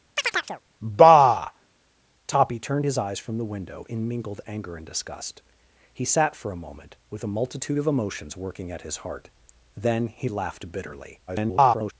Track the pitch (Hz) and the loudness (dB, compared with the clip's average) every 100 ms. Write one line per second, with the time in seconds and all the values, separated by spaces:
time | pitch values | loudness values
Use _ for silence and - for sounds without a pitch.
0 | _ - 508 370 - 165 _ _ 110 101 | _ -6 -4 -4 -6 -14 _ _ -8 10
1 | 165 156 131 104 76 _ _ _ _ _ | 12 12 8 4 -4 _ _ _ _ _
2 | _ _ - 139 135 117 - 139 143 120 | _ _ -4 0 0 -2 -4 -2 0 -2
3 | 101 101 - 113 110 104 82 76 - 117 | -4 -6 -6 -6 -6 -8 -10 -12 -10 -6
4 | 113 120 110 101 - 107 95 82 80 - | -4 -4 -8 -10 -8 -10 -8 -12 -10 -10
5 | - - - - _ _ _ _ _ - | -10 -12 -12 -14 _ _ _ _ _ -8
6 | 123 160 156 - 107 90 76 71 - - | 0 2 2 0 -8 -8 -10 -14 -20 -20
7 | _ 107 107 104 127 139 - 143 147 139 | _ -8 -4 -4 -4 -6 -4 -2 0 0
8 | 104 - 76 90 92 - 90 82 78 73 | -2 -6 -12 -10 -10 -8 -10 -10 -10 -10
9 | 90 73 - _ - _ _ - 113 113 | -10 -10 -14 _ -20 _ _ -4 -2 0
10 | 117 - 127 104 90 - 85 95 - 69 | -4 -4 -6 -4 -6 -8 -10 -10 -10 -14
11 | 69 - - 92 110 - 135 113 104 | -18 -18 -8 -4 -2 4 4 4 -2